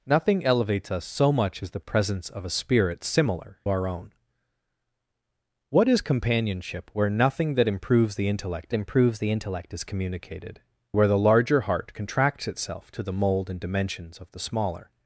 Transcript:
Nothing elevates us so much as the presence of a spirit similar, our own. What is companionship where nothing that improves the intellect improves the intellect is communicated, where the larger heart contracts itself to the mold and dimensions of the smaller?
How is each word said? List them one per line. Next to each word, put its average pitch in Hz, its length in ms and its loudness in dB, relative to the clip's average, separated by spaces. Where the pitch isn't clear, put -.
Nothing 160 380 2
elevates 113 460 2
us 90 160 -4
so 143 260 2
much 113 300 0
as 92 100 -8
the 101 80 -8
presence 101 500 -2
of 98 140 -10
a 90 60 -8
spirit 95 540 0
similar, 104 640 -2
our 95 200 0
own. 92 260 -8
What 208 200 4
is 254 120 4
companionship 113 920 -2
where 104 160 2
nothing 135 460 0
that 123 120 4
improves 107 480 2
the 98 140 0
intellect 95 440 -4
improves 117 460 2
the 107 140 -2
intellect 98 420 -4
is - 120 -10
communicated, 92 760 -8
where 104 160 4
the 101 100 4
larger 120 420 4
heart - 320 -4
contracts - 540 -2
itself - 440 -10
to - 120 -8
the 92 100 -4
mold 95 360 0
and 92 100 -6
dimensions 92 600 -4
of 92 120 -18
the 87 80 -16
smaller? 92 520 -6